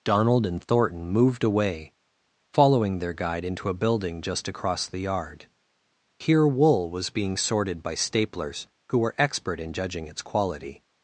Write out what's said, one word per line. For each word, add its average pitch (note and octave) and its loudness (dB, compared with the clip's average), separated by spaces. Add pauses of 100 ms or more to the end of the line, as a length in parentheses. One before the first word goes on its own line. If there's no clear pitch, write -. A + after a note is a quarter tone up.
Donald A2 4
and F2 -4
Thornton F2 0
moved A#2+ 4
away, G2+ 0 (600)
following A#2 4
their F2 -4
guide E2+ -4
into F#2 -6
a F#2 -2
building F#2+ 0
just - -6
across F#2 -4
the F#2 -8
yard. F2 -6 (720)
Here D#3 4
wool B2+ 4
was F2+ -6
being F#2+ -2
sorted F#2+ -2
by E2 -6
staplers F2 -4 (200)
who B2+ 0
were A2+ 0
expert F#2+ -2
in D#2+ -8
judging F2 -6
its D2+ -14
quality. D#2 -4 (200)